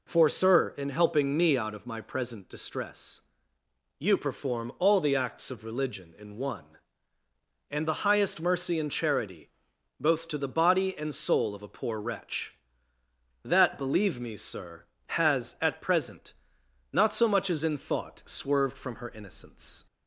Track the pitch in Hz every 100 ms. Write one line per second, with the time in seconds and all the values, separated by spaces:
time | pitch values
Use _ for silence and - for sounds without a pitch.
0 | - 170 156 - 185 175 107 - 139 131
1 | 170 151 139 147 170 131 107 104 117 113
2 | - 131 123 107 95 110 - 135 101 -
3 | - - _ _ _ _ _ _ _ _
4 | 165 202 143 - 135 120 117 - 190 202
5 | 147 135 127 - - 117 110 120 135 98
6 | 82 85 104 104 135 101 80 - _ _
7 | _ _ _ _ _ _ _ 147 160 151
8 | 202 208 196 - 175 175 - 165 151 -
9 | 160 135 101 85 - _ _ _ _ _
10 | 143 156 - 147 131 160 170 185 190 180
11 | 156 - - 151 113 101 104 - 123 110
12 | 107 101 - - - _ _ _ _ _
13 | _ _ _ _ 120 180 180 - 135 165
14 | 208 123 120 107 - 107 90 85 _ _
15 | - - 160 139 117 - 160 - - 170
16 | 120 90 - - _ _ _ _ _ 156
17 | 208 - 226 196 - 160 156 147 - 139
18 | 80 - - - 135 139 135 - 131 113
19 | 120 110 104 - 85 - - - - _